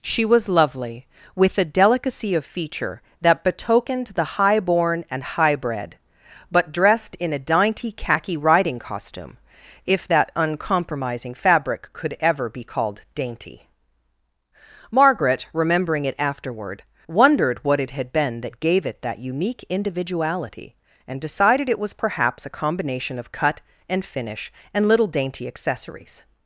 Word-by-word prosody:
She 225 Hz, -, +3 dB
was 230 Hz, -2 st, +4 dB
lovely, 130 Hz, -8 st, +1 dB, 0.3 s
with 190 Hz, +1 st, +3 dB
a 190 Hz, -, +4 dB
delicacy 210 Hz, -, +3 dB
of 165 Hz, -3 st, 0 dB
feature 160 Hz, +1 st, -6 dB, 0.2 s
that 170 Hz, -1 st, +4 dB
betokened 240 Hz, +6 st, +1 dB
the 175 Hz, -3 st, -4 dB
high 200 Hz, +2 st, +5 dB
born 170 Hz, -3 st, 0 dB
and 130 Hz, +1 st, -5 dB
high 155 Hz, +1 st, +2 dB
bred, 120 Hz, -7 st, -7 dB, 0.5 s
but 175 Hz, -2 st, +3 dB
dressed 210 Hz, +6 st, +4 dB
in 170 Hz, -3 st, -4 dB
a 145 Hz, -, -3 dB
dainty 200 Hz, -, +1 dB
khaki 195 Hz, -3 st, -1 dB
riding 160 Hz, -2 st, +3 dB
costume, -, -, -7 dB, 0.5 s
if 190 Hz, -1 st, 0 dB
that -, -, +3 dB
uncompromising 150 Hz, -7 st, -3 dB
fabric -, -, +1 dB
could -, -, -7 dB
ever 150 Hz, -7 st, +1 dB
be 120 Hz, +2 st, -12 dB
called 105 Hz, -2 st, -5 dB
dainty. 120 Hz, -4 st, -9 dB, 1.2 s
Margaret, 255 Hz, -, +4 dB
remembering 165 Hz, -2 st, +1 dB
it 135 Hz, -, -3 dB
afterward, 120 Hz, -9 st, -5 dB, 0.2 s
wondered 200 Hz, -, +4 dB
what 145 Hz, 0 st, +2 dB
it 130 Hz, -1 st, -4 dB
had 130 Hz, -2 st, -7 dB
been 130 Hz, -7 st, -1 dB
that 120 Hz, 0 st, -10 dB
gave 170 Hz, +4 st, +1 dB
it -, -, -9 dB
that 115 Hz, -4 st, -5 dB
unique 145 Hz, -, -5 dB
individuality, 180 Hz, -3 st, -4 dB, 0.3 s
and 130 Hz, +1 st, -9 dB
decided 215 Hz, -, +4 dB
it 230 Hz, -, 0 dB
was 210 Hz, -1 st, -2 dB
perhaps 125 Hz, -, 0 dB
a -, -, -12 dB
combination 140 Hz, -6 st, -4 dB
of 120 Hz, -, -12 dB
cut 150 Hz, -1 st, -1 dB, 0.3 s
and 185 Hz, +1 st, -2 dB
finish 115 Hz, -, -8 dB, 0.2 s
and 205 Hz, 0 st, +2 dB
little 225 Hz, 0 st, +5 dB
dainty 135 Hz, -5 st, -3 dB
accessories. -, -, -2 dB
165 Hz, 145 wpm, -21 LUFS, 130-195 Hz, 1.2 s, high